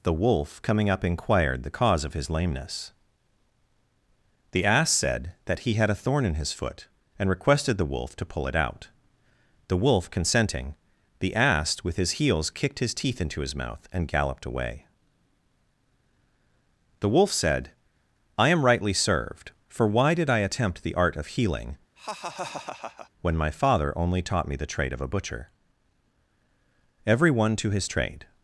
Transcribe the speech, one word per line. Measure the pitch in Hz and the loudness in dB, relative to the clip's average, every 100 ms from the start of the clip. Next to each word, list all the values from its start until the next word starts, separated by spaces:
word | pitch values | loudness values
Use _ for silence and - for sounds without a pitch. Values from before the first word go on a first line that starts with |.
The | - | 0
Wolf, | 80 113 92 73 - | 2 2 2 0 -6
coming | - 107 104 | 0 2 2
up, | 92 | 2
inquired | 92 87 - 101 73 64 | 0 -2 2 4 4 0
the | - | -6
cause | - 120 85 | 0 2 2
of | 73 | 0
his | 78 69 | -6 -2
lameness. | 80 90 67 - - - _ _ _ _ _ _ _ _ _ _ _ _ _ _ _ _ | -2 0 -4 -8 -12 -12 _ _ _ _ _ _ _ _ _ _ _ _ _ _ _ _
The | 92 | 0
Ass | 101 120 165 | 4 4 2
said | - 65 60 76 - | 0 0 -2 -8 -12
that | - 85 | -4 -2
he | 123 | 0
had | 107 107 | 2 2
a | |
thorn | 101 127 143 | 2 0 0
in | 110 | 0
his | 76 76 | -2 -4
foot, | - 62 - - _ _ - | -6 -8 -8 -20 _ _ -4
and | 95 | -2
requested | 90 - 143 - 101 | 2 4 4 2 0
the | |
Wolf | 76 65 62 | 0 -2 -6
to | - | -10
pull | - - 67 | -8 -4 -2
it | |
out. | 80 67 - - _ _ _ _ _ _ _ - | 0 -2 -4 -20 _ _ _ _ _ _ _ -2
The | 92 | 2
Wolf | 127 104 - | 4 2 0
consenting, | - 82 120 107 67 67 - _ _ _ _ | -2 2 2 0 -2 -8 -14 _ _ _ _
the | 92 | -4
Ass | 110 135 80 76 - | 0 2 2 0 -4
with | 90 85 | -4 -2
his | 87 | -2
heels | - 147 82 78 | 0 2 2 0
kicked | - 143 - | -4 -4 -2
his | 120 | -4
teeth | - 139 120 | -2 -4 -4
into | 78 - | -6 -4
his | 67 | -6
mouth, | 71 60 53 - | -6 -8 -10 -8
and | 92 78 | -4 -2
galloped | 73 71 65 | 0 0 -4
away. | - 64 62 60 _ _ _ _ _ _ _ _ _ _ _ _ _ _ _ _ _ _ _ _ _ _ | -8 -6 -6 -8 _ _ _ _ _ _ _ _ _ _ _ _ _ _ _ _ _ _ _ _ _ _
The | 104 | 2
Wolf | 135 196 | 4 4
said: | - 85 67 65 _ _ _ _ _ _ - | 2 0 0 -4 _ _ _ _ _ _ 2
"I | 127 | 2
am | 175 | 4
rightly | 127 120 104 | 4 4 2
served, | 92 - 80 55 - - _ _ | 0 2 0 -2 -12 -18 _ _
for | - | 0
why | 107 107 143 | 2 4 4
did | 170 151 | 2 2
I | 113 | 0
attempt | 98 - 107 85 | 0 0 -2 -2
the | 82 | -4
art | 85 87 | 2 0
of | 76 - | 0 -6
healing, | - 110 62 57 69 _ _ - 208 175 156 165 156 - - 113 - 107 _ | 0 0 0 -6 -14 _ _ -12 -10 -10 -8 -8 -8 -10 -12 -14 -14 -20 _
when | 90 80 | -2 0
my | 78 | -2
father | - 139 107 71 - | 0 2 4 2 0
only | 87 90 | 0 0
taught | 87 90 73 | 0 -2 -2
me | 69 | -6
the | 71 | -6
trade | - 69 | -4 -4
of | 64 | -4
a | 65 | -4
butcher?" | 98 - 58 - _ _ _ _ _ _ _ _ _ _ _ _ _ _ _ 107 | -4 -6 -12 -14 _ _ _ _ _ _ _ _ _ _ _ _ _ _ _ 0
Every | 120 170 | 4 4
one | 120 107 110 | 4 2 2
to | 110 | 0
his | 101 - | 0 0
trade. | - 58 76 - _ | -2 -2 -6 -20 _